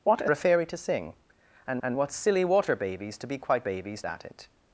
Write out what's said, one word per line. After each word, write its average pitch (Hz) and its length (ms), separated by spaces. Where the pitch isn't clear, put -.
What 214 180
a - 80
a 147 60
fairy 170 300
to 165 120
sing! 95 360
And 127 160
and 127 140
what 139 160
silly 190 320
water 180 320
babies 98 420
to 123 80
be 135 120
quite 127 260
babies 98 440
at 85 180
it! - 240